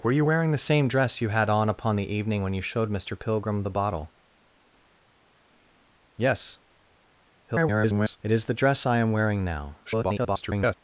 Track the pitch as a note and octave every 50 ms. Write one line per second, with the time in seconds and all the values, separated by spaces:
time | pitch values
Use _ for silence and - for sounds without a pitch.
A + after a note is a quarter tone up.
0 | - A2+ C3 D3+ D3 D3+ D#3+ E3 E3 D#3+ D3+ C3 - - D3+ D3+ C#3+ B2 B2+ C3+
1 | C3 A#2+ - - A#2+ G#2+ G#2 A2+ A2 G#2 G#2+ G#2+ G#2+ G#2+ G#2 - - A2+ G#2 G2+
2 | G2 - G#2 G#2 G2+ A2 G#2+ G2+ G2 F#2+ F#2+ F#2+ F#2+ - - A#2 A2 G#2+ G#2 F#2+
3 | - - G#2 - - A#2 A2 G#2+ G2 A2 G#2 G2+ G2 G2+ F#2+ G2+ G2+ G#2 F#2 D#2+
4 | D2+ - _ _ _ _ _ _ _ _ _ _ _ _ _ _ _ _ _ _
5 | _ _ _ _ _ _ _ _ _ _ _ _ _ _ _ _ _ _ _ _
6 | _ _ _ - A2+ C3+ A#2+ - - - - _ _ _ _ _ _ _ _ _
7 | _ _ _ _ _ _ _ _ _ _ - B2 E3 D#3+ G#2 G#2+ A2 A2 G#2 G#2
8 | G#2+ G#2+ - _ - G#2+ A2 A2+ - - A#2 - C3+ C#3 C#3 - - C3 A#2+ A#2
9 | A2+ A2 G#2+ G#2+ G#2+ G#2+ G#2 G2+ F#2+ F2+ D#2+ D2 D2 C#2+ C#2+ - _ - - A2+
10 | - F#2 G#2 G#2 B2 G2+ G2 - - - G#2 G2+ G2 A#2 G2 _